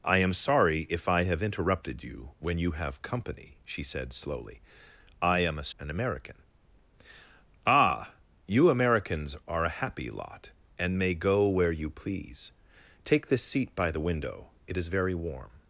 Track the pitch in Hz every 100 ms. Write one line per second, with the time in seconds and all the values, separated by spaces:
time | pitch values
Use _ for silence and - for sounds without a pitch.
0 | 87 95 92 92 - 143 92 78 80 85
1 | - 87 90 82 107 104 87 92 - 62
2 | - - 65 - 82 85 85 78 73 -
3 | - 120 - - - - - - 71 -
4 | 64 - - 65 53 - - - - -
5 | - - 87 90 87 76 73 - 71 85
6 | 123 80 - - _ _ _ _ _ _
7 | - - - - _ _ - 139 110 60
8 | - - _ _ - 107 170 123 123 113
9 | - 80 76 71 - 82 82 - 127 -
10 | 60 50 50 - - - _ - 90 92
11 | 92 85 95 101 101 92 87 80 78 -
12 | - 95 - - - _ _ - - -
13 | - 147 - 131 - 139 123 - 87 78
14 | 82 80 67 50 - _ - 92 82 95
15 | 92 87 82 65 50 -